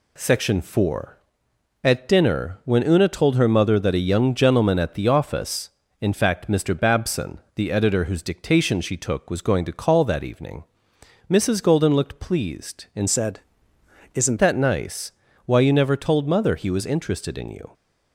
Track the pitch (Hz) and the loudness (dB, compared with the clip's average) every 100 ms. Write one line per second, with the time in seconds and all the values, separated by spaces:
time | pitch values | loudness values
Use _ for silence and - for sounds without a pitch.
0 | _ - - 123 - 95 - - 90 57 | _ -10 0 0 2 -2 -2 0 0 -2
1 | - - _ _ _ _ _ _ 131 127 | -10 -20 _ _ _ _ _ _ 0 0
2 | - 190 143 73 65 92 - 120 135 170 | 2 2 4 0 -6 -10 0 0 4 4
3 | 196 - 147 127 117 110 107 107 98 90 | 4 2 2 4 4 4 4 2 2 0
4 | 90 101 131 120 131 127 104 90 85 - | 0 2 2 2 2 4 2 2 -2 -2
5 | 104 143 - 65 - - - _ _ _ | 0 0 0 -6 -6 -10 -12 _ _ _
6 | 104 98 98 87 - 101 - 85 113 117 | -6 0 0 0 -2 -4 -2 0 0 0
7 | 113 - 50 - _ - 95 107 110 95 | -2 -8 -8 -14 _ -6 -2 2 2 2
8 | 85 90 - 87 - 165 - 95 - 90 | -2 -4 -6 -10 0 0 2 -4 -4 -8
9 | - 76 - 87 - 95 85 - - 165 | -6 -6 -6 -6 -2 -2 -2 -4 0 2
10 | 135 78 67 - 50 50 - _ _ _ | 2 -4 -6 -12 -14 -14 -18 _ _ _
11 | - _ _ 196 233 214 185 156 156 143 | -20 _ _ 0 2 0 2 4 4 2
12 | 139 - - 180 95 65 - - - - | 0 -8 -4 -4 -4 -8 -14 -18 -14 -4
13 | 101 - 110 98 _ _ _ _ _ _ | -2 0 -2 -6 _ _ _ _ _ _
14 | - - 127 113 185 127 135 85 53 - | -10 -4 -2 2 2 2 0 0 -6 -10
15 | - _ _ _ - 123 135 143 135 139 | -12 _ _ _ 0 2 4 4 2 -2
16 | - 156 143 180 190 80 98 92 98 151 | 0 0 0 0 0 -2 -2 -4 -2 -6
17 | - 95 - 62 57 50 - _ _ _ | -4 -6 -6 -10 -12 -14 -18 _ _ _
18 | _ | _